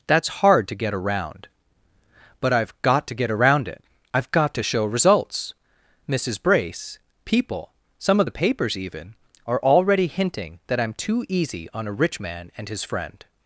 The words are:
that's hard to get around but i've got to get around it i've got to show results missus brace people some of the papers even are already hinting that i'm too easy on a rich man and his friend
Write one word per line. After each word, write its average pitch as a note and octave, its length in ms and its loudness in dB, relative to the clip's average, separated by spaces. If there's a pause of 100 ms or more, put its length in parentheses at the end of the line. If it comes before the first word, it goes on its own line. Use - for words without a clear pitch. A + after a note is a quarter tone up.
that's - 340 0
hard E3+ 260 6
to - 80 -8
get G#2 180 -2
around F#2+ 540 -4 (920)
but B2+ 140 0
i've A2+ 280 0
got C3+ 260 2
to A#2+ 80 -10
get A2+ 160 -2
around B2 360 4
it - 160 -14 (300)
i've C3 180 -2
got D#3 240 2
to A#2 80 -4
show G#2+ 240 -2
results C#3+ 680 2 (560)
missus B2+ 300 -4
brace - 600 0 (260)
people - 480 -2 (260)
some G3 200 2
of F#3+ 80 4
the C3+ 80 -2
papers D#3 460 -2
even F#2 380 -10 (300)
are A#2+ 140 0
already F#3 480 4
hinting G#2 600 -4
that B2 120 0
i'm A2+ 140 -4
too A3+ 340 -4
easy D#3 460 -4
on A2 140 -6
a G#2 40 -6
rich A#2+ 300 -2
man E2+ 360 -10
and A2+ 120 -10
his G#2 160 -8
friend - 400 -8 (200)